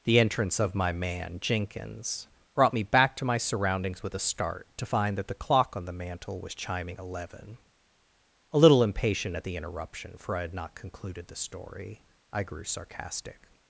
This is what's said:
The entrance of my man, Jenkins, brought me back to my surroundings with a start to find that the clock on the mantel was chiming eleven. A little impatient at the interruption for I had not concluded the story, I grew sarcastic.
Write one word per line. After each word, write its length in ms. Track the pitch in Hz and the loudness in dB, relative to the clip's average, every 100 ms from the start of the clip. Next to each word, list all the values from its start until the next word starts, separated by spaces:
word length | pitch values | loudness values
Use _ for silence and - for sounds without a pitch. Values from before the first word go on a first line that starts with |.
The 140 | - 117 | 6 6
entrance 420 | 110 - 98 - | 6 2 -2 0
of 140 | 104 | 0
my 180 | 95 90 | 2 0
man, 480 | 87 90 90 87 87 | 0 -4 -4 -8 -6
Jenkins, 880 | - 113 104 113 110 110 120 - - _ _ | 0 0 0 -6 -10 -10 -8 -8 -10 _ _
brought 180 | - 127 | 2 4
me 100 | 117 | 4
back 340 | 101 131 135 - | 4 6 6 2
to 80 | 131 | -2
my 100 | 123 | 0
surroundings 680 | - 110 98 95 92 90 | 0 0 2 2 -2 -4
with 120 | 98 | -6
a 60 | 95 | -4
start 460 | - - 85 90 - - | -4 -2 -4 -4 -12 -10
to 80 | |
find 340 | - 110 104 101 | -2 0 2 -2
that 100 | - | -4
the 80 | |
clock 400 | 98 - 135 123 | -8 4 4 4
on 120 | 98 90 | -2 -8
the 60 | |
mantel 460 | 90 90 90 - 92 | -8 -8 -8 -8 -8
was 140 | 90 | -8
chiming 440 | - - 90 87 90 | -10 -6 -6 -6 -10
eleven. 580 | 92 90 87 - 98 120 _ _ _ _ _ _ _ _ _ | -10 -8 -10 -12 -16 -18 _ _ _ _ _ _ _ _ _
A 60 | 151 | 8
little 240 | 160 135 | 10 10
impatient 520 | 110 - 113 98 101 | 6 2 0 0 -2
at 100 | 87 | -4
the 120 | 95 87 | -6 -8
interruption 600 | 82 82 82 - 87 87 | -8 -8 -10 -12 -14 -12
for 180 | - 90 | -6 -4
I 60 | |
had 120 | 87 | -4
not 220 | 90 82 - | -6 -10 -10
concluded 520 | 95 - 98 87 82 | -14 -10 -10 -10 -12
the 80 | - | -10
story, 680 | - 90 87 90 98 104 _ _ _ | -10 -10 -12 -12 -12 -14 _ _ _
I 120 | 101 | -6
grew 220 | 98 80 - | -4 -8 -8
sarcastic. 840 | - - - - - - - _ _ | -8 -8 -12 -10 -10 -12 -18 _ _